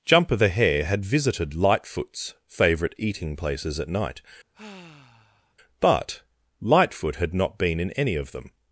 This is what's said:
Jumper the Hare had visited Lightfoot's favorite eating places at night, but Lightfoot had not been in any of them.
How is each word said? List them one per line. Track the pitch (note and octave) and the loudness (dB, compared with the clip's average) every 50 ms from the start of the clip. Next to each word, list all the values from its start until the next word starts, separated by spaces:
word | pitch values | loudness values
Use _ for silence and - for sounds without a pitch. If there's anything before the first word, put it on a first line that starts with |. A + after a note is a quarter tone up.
| _ | _
Jumper | - D#3+ F3 F3+ - C#3 | 4 4 4 4 2 2
the | G2+ G#2+ G2 | 2 2 2
Hare | E2+ A2+ A#2 F2 C#2+ D2 D2+ | 4 4 2 4 4 2 0
had | E2 G2+ G2+ G2 | 0 -2 -2 -2
visited | G2 B2+ D3+ C#3 C3 - - E2+ D2 D2+ | -2 -2 0 0 0 -2 -2 -6 -4 0
Lightfoot's | E2 F#2+ G2 G#2+ - - - - - - _ - - - - - _ _ | 2 4 4 4 2 0 -8 -8 -8 -8 _ -10 -14 -14 -14 -16 _ _
favorite | _ - - G2+ E2+ E2 D#2 E2 - - | _ 0 2 4 4 4 2 -2 -4 -4
eating | - A2 G#2+ G2+ - F2 D#2 D2+ | -4 -6 -4 -4 -4 -6 -8 -6
places | - - D2+ C#2 C2+ - E2 C#2+ D#2 | -4 -4 -4 -4 -4 -6 -6 -6 -6
at | D2+ D#2 | -6 -4
night, | E2+ G#2 G#2+ B1+ - - _ - - - _ _ _ _ G#3+ G#3+ G3 F#3 F3 E3 D3+ C#3+ C3+ B2 A#2 A#2 A2 _ _ _ _ _ _ _ _ _ _ _ | -4 -4 -4 -4 -8 -12 _ -20 -20 -20 _ _ _ _ -16 -16 -16 -16 -18 -20 -20 -20 -20 _ _ _ _ _ _ _ _ _ _ _ _ _ _ _
but | - F3+ A2+ - - - - - _ _ _ _ _ _ _ _ | 2 2 2 2 -2 -8 -12 -14 _ _ _ _ _ _ _ _
Lightfoot | - G#2 C#3 F3+ F3 - - - - D#2 D2 | 0 4 4 4 4 2 0 -6 -6 -6 -2
had | - F2 D#2+ E2+ | -2 -4 -2 0
not | F#2 F#2 - - | -2 -2 -2 -2
been | _ F#2+ F2 E2 E2 | _ -2 0 0 -2
in | F2 F#2+ | -4 -4
any | - - C#3+ B2+ F2 | -2 -2 -2 -2 -2
of | D2 C#2 - | -2 -4 -6
them. | - C2 B1 - _ _ _ _ | -10 -14 -14 -14 _ _ _ _